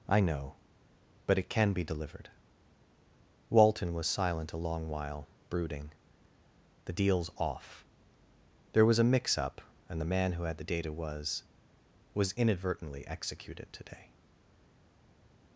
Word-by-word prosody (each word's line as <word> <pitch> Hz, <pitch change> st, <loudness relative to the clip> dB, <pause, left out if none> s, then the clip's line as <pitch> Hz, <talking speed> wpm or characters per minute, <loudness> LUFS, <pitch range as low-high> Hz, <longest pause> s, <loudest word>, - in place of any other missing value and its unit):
"I 105 Hz, -, +5 dB
know. 75 Hz, -8 st, -1 dB, 0.7 s
But 95 Hz, -, +5 dB
it 95 Hz, -, -1 dB
can 110 Hz, -3 st, +3 dB
be 90 Hz, -1 st, -1 dB
delivered." 80 Hz, -1 st, -8 dB, 1.2 s
Walton 110 Hz, -6 st, +6 dB
was 85 Hz, -1 st, -1 dB
silent 85 Hz, -5 st, 0 dB
a -, -, -6 dB
long 80 Hz, -1 st, -4 dB
while, 75 Hz, -1 st, -6 dB, 0.2 s
brooding. 80 Hz, -4 st, -4 dB, 0.9 s
"The 90 Hz, -, -6 dB
deal's 90 Hz, -2 st, +2 dB
off. -, -, -5 dB, 0.9 s
There 110 Hz, 0 st, +8 dB
was 115 Hz, 0 st, +6 dB
a 115 Hz, -, +6 dB
mix 125 Hz, -4 st, +4 dB
up 70 Hz, -2 st, -4 dB, 0.3 s
and 80 Hz, -, -5 dB
the -, -, -2 dB
man 95 Hz, +1 st, +1 dB
who 85 Hz, 0 st, -5 dB
had 80 Hz, -2 st, -3 dB
the -, -, -9 dB
data 85 Hz, -3 st, -3 dB
was 75 Hz, -1 st, -4 dB, 0.7 s
was 100 Hz, -2 st, +1 dB
inadvertently 90 Hz, -, -1 dB
executed -, -, -8 dB
today." -, -, -15 dB
85 Hz, 130 wpm, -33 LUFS, 80-95 Hz, 1.2 s, There